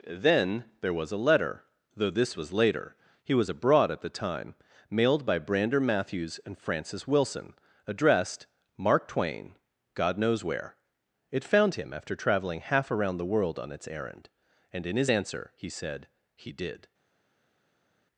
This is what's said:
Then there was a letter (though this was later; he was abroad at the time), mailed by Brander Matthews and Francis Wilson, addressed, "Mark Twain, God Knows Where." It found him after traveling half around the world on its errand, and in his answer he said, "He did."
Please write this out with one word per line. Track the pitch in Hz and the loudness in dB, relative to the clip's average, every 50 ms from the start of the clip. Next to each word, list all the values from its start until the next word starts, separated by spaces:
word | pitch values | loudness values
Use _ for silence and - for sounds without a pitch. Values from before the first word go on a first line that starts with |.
| - | -12
Then | - 85 90 110 151 170 139 95 90 101 120 123 - _ _ | -12 -10 0 2 4 4 4 4 2 -2 -4 -6 -10 _ _
there | - 95 87 | -2 -2 -2
was | 82 80 - | -2 -4 -4
a | 104 101 117 | -4 -2 2
letter | 147 160 135 87 67 50 - _ _ _ _ _ _ _ | 4 4 4 2 -2 -6 -10 _ _ _ _ _ _ _
(though | 104 104 98 | -2 -2 0
this | 85 110 123 - - | 2 0 0 0 -2
was | 80 80 73 | -8 -8 -4
later; | 90 104 117 110 85 67 - - - _ _ _ _ _ _ | 2 2 4 4 2 0 -8 -10 -18 _ _ _ _ _ _
he | - 139 | 2 2
was | 123 107 90 | 2 2 2
abroad | 85 71 - 127 151 147 113 85 | -2 0 4 6 6 6 6 4
at | 78 - | 0 -4
the | - 82 | -6 -10
time), | - - - 95 82 65 52 58 - _ _ _ _ - _ _ | -8 -6 -4 -4 -4 -4 -8 -10 -14 _ _ _ _ -20 _ _
mailed | 104 110 117 127 143 151 135 | 2 2 4 4 4 2 2
by | 113 92 85 | 0 0 0
Brander | 76 87 101 98 104 117 135 139 | 0 0 0 2 2 2 2 2
Matthews | 135 123 110 98 98 - - 90 82 80 - - _ | 2 2 0 0 -2 -4 -6 -6 -6 -6 -8 -12 _
and | 104 95 | -14 -14
Francis | _ - - 90 78 78 - - 95 - | _ -4 -4 -4 -4 -4 -6 -10 -10 -2
Wilson, | - 139 147 135 - - - 50 - - _ _ _ _ _ _ | 2 2 2 2 2 -4 -10 -12 -12 -20 _ _ _ _ _ _
addressed, | - 101 101 147 156 123 92 92 - - - - _ _ _ _ _ _ | -10 -4 2 4 6 6 4 2 -2 -8 -14 -16 _ _ _ _ _ _
"Mark | - 92 104 127 160 - - | -2 2 4 4 4 2 -2
Twain, | - 127 92 82 64 52 50 50 - _ _ _ _ _ _ _ _ | -2 -2 0 0 -2 -6 -12 -16 -20 _ _ _ _ _ _ _ _
God | - 85 87 90 | 0 0 0 2
Knows | 98 110 113 117 107 | 2 2 2 2 0
Where." | 95 85 73 - - - - _ _ _ _ _ _ _ _ _ _ _ | 0 -4 -4 -4 -6 -10 -16 _ _ _ _ _ _ _ _ _ _ _
It | - 135 - | -6 -6 0
found | - - 208 208 196 - | 4 4 4 4 4 0
him | - 76 65 67 | -4 -8 -8 -10
after | 76 - - 101 | -12 -6 -6 -8
traveling | - - 123 104 98 95 90 82 80 | -2 2 2 2 2 2 -2 -4 -6
half | - - 143 139 139 - | -2 0 0 0 0 0
around | 123 107 104 95 92 | -2 0 0 0 0
the | 87 87 90 | -2 -2 0
world | 107 110 98 85 76 - | 0 2 0 0 -2 -6
on | 60 73 73 | -8 -8 -10
its | 78 - 80 | -12 -12 -10
errand, | 78 76 67 60 - - - - _ _ _ _ _ _ _ _ | -10 -10 -10 -10 -12 -16 -20 -20 _ _ _ _ _ _ _ _
and | - 92 82 | -8 -6 -4
in | 85 95 | -2 0
his | 120 139 135 | 0 2 2
answer | 117 104 95 - - 67 - - _ | 2 2 0 -2 -8 -10 -10 -12 _
he | _ - 85 | _ -10 -10
said, | - - 90 78 71 69 - _ _ _ _ _ _ | -8 -8 -8 -8 -8 -8 -12 _ _ _ _ _ _
"He | _ - - | _ -16 -16
did." | 73 - 90 80 - - - _ _ _ _ _ _ _ _ _ _ _ _ _ _ _ _ _ _ _ _ _ _ _ _ _ _ | -10 -8 -8 -8 -8 -10 -18 _ _ _ _ _ _ _ _ _ _ _ _ _ _ _ _ _ _ _ _ _ _ _ _ _ _